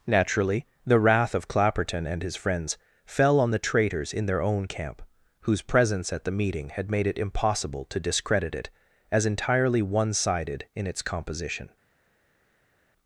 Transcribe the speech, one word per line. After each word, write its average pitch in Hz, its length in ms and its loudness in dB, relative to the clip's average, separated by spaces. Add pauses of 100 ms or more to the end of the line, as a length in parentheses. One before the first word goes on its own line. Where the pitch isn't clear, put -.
Naturally 101 580 2 (200)
the 120 140 6
wrath 110 360 4
of 90 120 -2
Clapperton 90 600 0
and 82 160 -4
his 90 120 -6
friends 87 420 -4 (280)
fell 143 340 4
on 120 120 4
the 110 80 0
traitors 95 540 0
in 104 140 -2
their 92 140 0
own 98 260 0
camp - 360 -10 (420)
whose 110 180 2
presence 107 500 0
at 85 120 -6
the 92 60 -2
meeting 92 380 -2
had 98 220 -8
made 104 160 0
it 98 120 -2
impossible 92 680 -2
to - 120 -6
discredit 85 560 -2
it 65 140 -10 (420)
as 110 160 2
entirely 123 560 2
one 107 300 0
sided 80 640 -2
in 104 120 -4
its - 160 -6
composition. 82 680 -6 (1400)